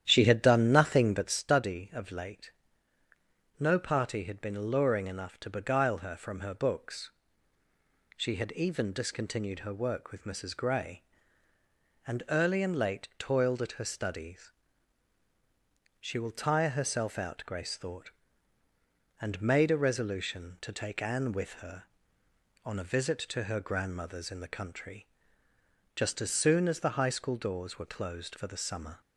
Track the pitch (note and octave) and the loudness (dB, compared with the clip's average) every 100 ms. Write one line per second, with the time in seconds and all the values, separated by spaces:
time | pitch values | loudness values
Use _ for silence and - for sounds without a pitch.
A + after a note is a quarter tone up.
0 | - - A2+ A2+ B2+ A#2 A#2 C#3 D3+ C#3 | 6 8 8 8 8 8 8 8 8 6
1 | A2+ G2+ F#2+ - - C#3+ A2 F2 G2+ C3+ | 6 2 0 -4 4 4 4 -6 -8 -10
2 | G2 F2+ F#2 G#2 - _ _ _ _ _ | -6 -6 -8 -12 -20 _ _ _ _ _
3 | _ _ _ _ _ _ D3 F3+ - C#3+ | _ _ _ _ _ _ 2 2 4 2
4 | B2 A2 F2+ G2 G#2+ G2+ G#2+ C3 C#3 G#2+ | 2 -2 -4 -6 -6 -4 0 2 4 2
5 | F#2+ F#2+ F#2 - A2 G2+ - C3+ C3+ F#2+ | 0 -6 -8 -10 -8 -6 0 2 2 0
6 | F#2 E2+ - F#2+ G2 F#2+ C3+ F2 - - | -6 -8 -8 -6 -8 0 0 0 -8 -14
7 | - _ _ _ _ _ _ _ _ _ | -14 _ _ _ _ _ _ _ _ _
8 | _ - - F#2+ A2 - F3 D#3 G#2+ F#2 | _ -6 -4 -2 -4 -2 -2 0 -2 -2
9 | B2 - A2 A#2 G#2 F#2 G#2 G2 B2 G#2 | -4 -4 -4 -2 -4 -6 -8 -4 -2 -2
10 | - G2+ G#2 F#2 - - B2 C3 E2+ F2+ | -8 -12 -10 -8 -8 -4 0 0 -4 -12
11 | _ _ _ _ _ _ _ _ _ _ | _ _ _ _ _ _ _ _ _ _
12 | - A#2+ - D#3 E3+ F#3+ F#3+ E3 G#2 G2 | -6 -6 0 2 2 2 0 2 0 -2
13 | - _ - C3+ B2+ B2 A#2+ - A2+ - | -10 _ 0 4 4 2 -4 -4 -8 -4
14 | G2 E2 E2 F2+ - _ _ _ _ _ | -4 -4 -10 -14 -20 _ _ _ _ _
15 | _ _ _ _ _ _ _ _ _ _ | _ _ _ _ _ _ _ _ _ _
16 | - B2 A2+ - D3+ D#3 D#3+ C3 C3+ A#2+ | -6 -4 -4 -2 2 2 2 0 0 0
17 | A2 - F2+ - - F2+ - - F#2 F2+ | -2 -2 -6 -8 -8 -8 -6 -6 -8 -10
18 | - _ _ _ _ _ _ _ _ _ | -14 _ _ _ _ _ _ _ _ _
19 | _ _ A2 F#2 G#2+ C#3 D#3 D#3 C#3 B2 | _ _ -6 -2 4 4 6 4 2 2
20 | G#2+ F#2+ - F#2+ F2 F2+ - G#2 G#2 - | -2 -4 -6 -8 -12 -12 -12 -8 -6 -4
21 | G#2+ B2 C3 G2 F#2 - F2 F2+ - _ | -2 0 0 -2 -4 -8 -12 -14 -18 _
22 | _ _ _ _ _ _ A#2+ G2+ F2+ B2+ | _ _ _ _ _ _ -6 -6 0 0
23 | C3 D3 - C3 G2+ G#2+ - F#2+ F#2+ F2+ | 0 -2 -4 -6 -2 -4 -2 -2 -2 -6
24 | E2 F2+ E2+ F#2 F2 - F#2 - - G2+ | -6 -8 -8 -10 -10 -8 -8 -10 -14 -16
25 | _ _ _ _ _ _ _ _ _ - | _ _ _ _ _ _ _ _ _ -2
26 | G#2+ - G#2+ - D#3 E3+ F3+ D#3 D3+ C3 | -2 0 -2 2 4 4 2 2 0 2
27 | C3 - - A#2+ G#2 F#2 F2+ - E2+ - | 0 0 -4 -2 -2 -4 -8 -10 -12 -6
28 | F#2+ E2+ - - F#2+ F#2 - F2 D#2+ D#2+ | -6 -6 -12 -10 -10 -6 -6 -6 -10 -14
29 | _ | _